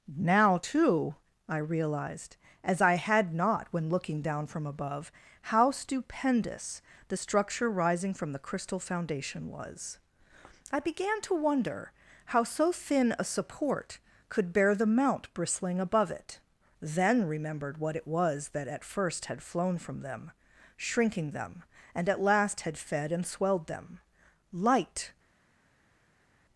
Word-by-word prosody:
Now, 185 +3 +6
too, 180 - +3 0.3
I 155 - -2
realized, 150 -1 -3 0.3
as 185 +2 0
I 180 -2 +8
had 210 -1 +3
not 205 +6 +1
when 165 -3 -2
looking 175 -4 -1
down 150 -1 -3
from 155 -2 -6
above, 145 +1 -7 0.3
how 235 +4 +6
stupendous 255 -6 -2 0.3
the 190 - -2
structure 205 +5 +1
rising 180 +1 +1
from 175 -6 -6
the 140 - -7
crystal 190 +4 -6
foundation 170 -6 -5
was. - - -10 0.7
I 280 - +1
began 380 +7 -1
to 360 -6 0
wonder 290 -5 0 0.3
how 235 -2 +4
so 310 +9 +2
thin 265 -8 +2
a - - 0
support 295 -5 -3 0.3
could 195 -7 -1
bear 200 0 +6
the 225 +2 +2
mount 250 +2 +2
bristling 180 +1 -1
above 200 +2 +3
it - - -11 0.4
then 185 +9 +3
remembered 155 -2 -5
what 155 +1 -2
it - - -9
was 155 -3 0
that 145 -3 -5
at - - -8
first 190 -5 -2
had - - -8
flown 175 0 -2
from - - -10
them, - - -10 0.5
shrinking 205 - 0
them, 175 - -9 0.3
and 170 +2 -2
at 195 -1 +2
last 205 0 +4
had 160 -3 -5
fed 150 0 -4
and 175 +1 -1
swelled 190 -2 0
them. 175 +3 -11 0.5
Light! 220 +2 +1
185 Hz, 140 wpm, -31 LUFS, 160-220 Hz, 0.7 s, I